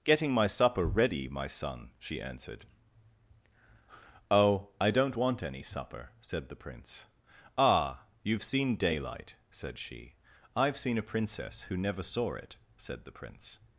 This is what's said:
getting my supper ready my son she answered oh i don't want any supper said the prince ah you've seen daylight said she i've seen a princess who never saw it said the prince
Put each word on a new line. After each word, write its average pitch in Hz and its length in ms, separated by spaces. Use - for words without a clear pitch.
getting 151 280
my 113 160
supper 113 380
ready 82 440
my 69 180
son 62 520
she 71 220
answered 64 440
oh 101 400
i 104 120
don't 127 260
want 123 280
any 67 180
supper - 500
said 73 280
the 67 60
prince - 500
ah 87 480
you've 107 200
seen 135 320
daylight 78 600
said 62 280
she 60 380
i've 135 220
seen 117 200
a 104 40
princess 104 600
who 92 140
never 95 240
saw 107 320
it - 240
said - 280
the - 60
prince - 480